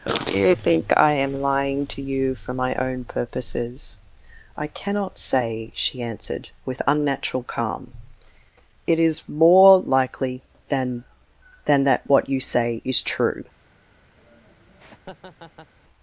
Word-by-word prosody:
'Do -, -, +1 dB
you 95 Hz, -2 st, +4 dB
think 85 Hz, -3 st, -1 dB
I 150 Hz, -, +5 dB
am 135 Hz, -1 st, -2 dB
lying 140 Hz, 0 st, -1 dB
to 140 Hz, -, -4 dB
you 135 Hz, -1 st, -3 dB
for 120 Hz, +4 st, -9 dB
my 130 Hz, 0 st, -2 dB
own 130 Hz, 0 st, -3 dB
purposes?' 120 Hz, -, -3 dB, 0.6 s
'I 150 Hz, 0 st, -5 dB
cannot 200 Hz, +3 st, -5 dB
say,' 115 Hz, -3 st, 0 dB
she 125 Hz, -, -1 dB
answered, 115 Hz, -3 st, 0 dB
with 130 Hz, 0 st, -5 dB
unnatural 140 Hz, -3 st, 0 dB
calm. -, -, -6 dB, 1.0 s
'It 165 Hz, 0 st, +1 dB
is 160 Hz, -1 st, +2 dB
more 185 Hz, +4 st, +7 dB
likely 130 Hz, -2 st, -2 dB, 0.2 s
than 125 Hz, -3 st, -3 dB, 0.6 s
than 140 Hz, -2 st, +3 dB
that 135 Hz, -, 0 dB
what 140 Hz, -1 st, +3 dB
you 135 Hz, -1 st, -1 dB
say 120 Hz, -3 st, +2 dB
is 130 Hz, -1 st, +3 dB
true.' -, -, 0 dB
130 Hz, 120 wpm, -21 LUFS, 120-140 Hz, 1.0 s, more